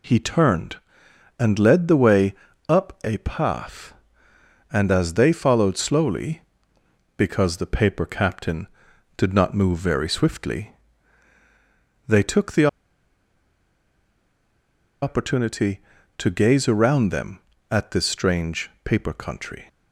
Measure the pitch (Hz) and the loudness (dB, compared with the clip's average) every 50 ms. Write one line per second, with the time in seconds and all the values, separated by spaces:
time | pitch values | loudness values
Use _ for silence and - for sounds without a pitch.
0 | _ - 123 110 - - - 170 165 135 92 80 - - - - _ _ _ _ | _ 2 0 0 0 0 0 2 2 2 2 0 -4 -10 -16 -18 _ _ _ _
1 | _ _ _ _ _ _ _ - 123 110 101 104 104 110 143 180 175 165 165 139 | _ _ _ _ _ _ _ -2 0 0 2 4 4 4 4 4 4 2 2 4
2 | 127 113 104 98 98 98 - _ - _ _ _ _ - 156 190 190 - - _ | 6 6 6 6 4 2 -2 _ -20 _ _ _ _ 0 0 0 0 -4 -16 _
3 | - 139 110 - _ - - - 156 117 73 62 - - - - - - - _ | -6 -6 -6 -6 _ -8 -6 -4 -4 -4 -4 -6 -10 -16 -18 -20 -20 -20 -20 _
4 | _ _ _ _ _ _ _ _ _ _ _ _ _ _ - 104 101 92 98 92 | _ _ _ _ _ _ _ _ _ _ _ _ _ _ -2 0 2 2 2 2
5 | 90 85 82 110 123 156 165 - - 139 123 117 104 95 92 - - - 147 151 | 0 0 2 2 2 2 2 0 0 0 2 2 2 0 0 -4 -4 -2 0 0
6 | 165 127 85 58 - 147 160 - _ _ _ _ _ _ _ _ _ _ _ _ | 0 -2 -4 -4 -6 -8 -10 -10 _ _ _ _ _ _ _ _ _ _ _ _
7 | _ _ _ - 104 - - - 98 90 85 - 90 - - - 107 98 - - | _ _ _ -2 -2 -2 0 0 0 0 -2 -6 -4 -4 0 0 0 0 0 -2
8 | 85 - - - 98 92 - - - - 82 80 92 - _ _ _ _ _ _ | -8 -8 -4 -2 -2 -2 -2 -6 -8 -8 -6 -6 -10 -14 _ _ _ _ _ _
9 | _ _ _ - 101 92 95 101 90 - - 104 98 92 90 80 92 90 78 67 | _ _ _ -4 -2 0 2 2 2 2 0 0 0 0 0 -2 -2 -2 -2 -2
10 | 76 80 - - 156 156 - - - - 57 - 104 - _ _ _ _ _ _ | -2 -4 -2 -2 -2 -2 -2 -4 -8 -8 -8 -8 -10 -12 _ _ _ _ _ _
11 | _ _ _ _ _ _ _ _ _ _ _ _ _ _ _ _ _ _ _ _ | _ _ _ _ _ _ _ _ _ _ _ _ _ _ _ _ _ _ _ _
12 | _ - 110 104 101 - - 208 202 - - 170 151 147 _ _ _ _ _ _ | _ 2 2 2 2 2 0 0 -2 0 0 2 2 2 _ _ _ _ _ _
13 | _ _ _ _ _ _ _ _ _ _ _ _ _ _ _ _ _ _ _ _ | _ _ _ _ _ _ _ _ _ _ _ _ _ _ _ _ _ _ _ _
14 | _ _ _ _ _ _ _ _ _ _ _ _ _ _ _ _ _ _ _ _ | _ _ _ _ _ _ _ _ _ _ _ _ _ _ _ _ _ _ _ _
15 | 143 135 - 123 - - 143 127 120 113 - - 110 101 95 - _ _ _ _ | -8 -4 -4 -4 -4 -2 -2 -2 -2 -2 -2 -2 -2 -2 -2 -6 _ _ _ _
16 | _ _ _ - - 110 87 - 104 113 135 139 131 131 113 104 110 123 147 139 | _ _ _ -4 -4 -2 0 2 4 4 4 2 2 0 2 2 2 2 2 2
17 | 113 92 80 71 - - 95 - _ _ _ _ _ _ - 104 - _ - 92 | 0 0 -2 -4 -8 -8 -16 -20 _ _ _ _ _ _ -2 -2 -2 _ -4 -4
18 | - - - - - 95 87 87 82 82 80 - - - _ _ _ - 117 104 | -2 -4 -6 -2 0 0 0 0 -2 -4 -6 -8 -10 -12 _ _ _ -2 -2 -2
19 | - - 76 - - - 69 - - - - - - - _ _ _ _ | -2 -6 -10 -10 -12 -12 -12 -12 -14 -14 -14 -18 -18 -20 _ _ _ _